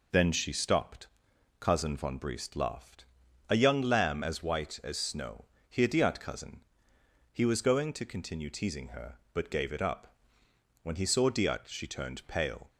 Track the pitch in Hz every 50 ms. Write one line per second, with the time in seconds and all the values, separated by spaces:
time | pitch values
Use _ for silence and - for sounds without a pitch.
0 | _ _ - 92 87 85 80 - - - 71 - - - 98 78 - - - -
1 | - _ _ _ _ _ _ _ _ _ _ _ - 95 87 80 82 76 73 69
2 | - 71 65 67 - 71 60 - - - - 73 67 57 57 - - - - -
3 | - _ _ _ _ _ _ _ _ - 110 113 127 135 139 139 131 123 123 113
4 | 92 78 73 76 73 82 80 - - 80 82 80 76 - - - - 71 76 -
5 | - - - 76 65 55 55 55 - _ _ _ _ _ - - 123 120 143 160
6 | 143 87 - - - - - - - - - - _ _ _ _ _ _ _ _
7 | _ _ _ _ _ _ _ - 120 117 113 110 - 131 127 139 151 156 147 -
8 | 120 - - 92 - - 82 80 76 73 - - 104 101 78 71 65 64 64 -
9 | 60 65 - _ _ _ _ 85 82 - - 76 69 65 71 76 95 90 - -
10 | - - _ _ _ _ _ _ _ _ _ _ _ _ _ _ _ 85 80 85
11 | 95 - - 127 127 131 123 113 98 78 62 57 - - - - 85 - - -
12 | 67 64 65 - - - - 87 78 67 58 - - - _